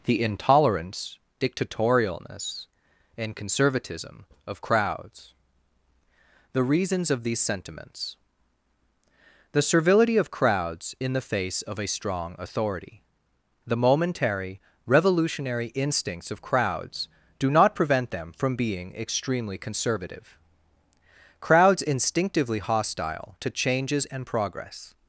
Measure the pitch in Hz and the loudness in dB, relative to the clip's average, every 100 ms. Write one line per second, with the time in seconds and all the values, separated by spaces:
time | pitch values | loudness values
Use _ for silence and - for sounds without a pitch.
0 | - 104 113 101 - 139 143 90 87 - | 0 0 0 0 4 6 6 0 -6 -12
1 | - - _ _ 131 - - - 113 123 | -14 -16 _ _ -6 -4 -6 -2 2 2
2 | 104 85 - 98 - - - _ _ _ | 2 -4 -12 -12 -12 -12 -18 _ _ _
3 | _ - 110 107 101 - 139 131 - 82 | _ -8 -8 -8 -6 2 2 2 -6 -10
4 | - - - _ - 101 - 113 98 82 | -12 -18 -20 _ -12 -10 0 2 2 -4
5 | 90 - - _ _ _ _ _ _ _ | -10 -20 -20 _ _ _ _ _ _ _
6 | _ _ _ _ _ 131 127 160 190 185 | _ _ _ _ _ -2 2 2 2 0
7 | 170 131 117 117 - 98 - 76 - - | 0 0 0 -2 -2 -4 -8 -14 -16 -12
8 | - - _ _ _ _ _ _ _ _ | -14 -14 _ _ _ _ _ _ _ _
9 | _ _ _ _ _ 147 - 170 160 202 | _ _ _ _ _ 0 2 4 6 6
10 | 233 226 165 - 123 98 85 85 - - | 6 4 0 2 2 2 -2 -6 -12 -8
11 | 131 131 - 104 92 - - 104 101 - | -4 -4 -2 -4 -2 -6 -8 -6 -6 -4
12 | 104 90 85 90 90 123 107 92 - - | -4 -4 -6 -10 -6 -2 -2 -4 -10 -20
13 | _ _ _ _ _ _ - 117 123 147 | _ _ _ _ _ _ -4 2 4 4
14 | 175 175 120 98 95 95 _ _ - 135 | 2 0 -2 -2 -6 -12 _ _ 2 4
15 | 185 175 160 - 135 120 117 135 143 139 | 6 2 0 -4 -4 -4 -4 -2 0 -2
16 | - 85 - 104 - 127 107 85 87 - | -4 -8 -8 -10 0 2 2 -2 -6 -10
17 | - _ _ _ 135 156 202 - 156 131 | -12 _ _ _ 4 6 6 4 2 2
18 | 123 90 82 - 135 123 117 92 90 110 | 0 -6 -8 -2 -2 0 -2 -2 -8 -10
19 | 113 - - 127 110 92 - 107 123 107 | -6 -6 -2 -4 -4 -8 -8 -4 -2 -2
20 | 87 - - _ _ _ _ _ _ _ | -4 -12 -18 _ _ _ _ _ _ _
21 | _ _ - _ - 160 190 190 - 131 | _ _ -20 _ 4 6 6 4 -2 -2
22 | - 165 196 170 123 107 98 110 107 - | 0 -2 -2 -2 0 -2 0 -2 -2 -4
23 | 80 78 - - - - 135 127 135 147 | -6 -6 -12 -8 -8 -2 -2 -2 -2 -4
24 | - 135 123 117 101 - - - - _ | -4 -8 -4 -2 -2 -6 -14 -16 -20 _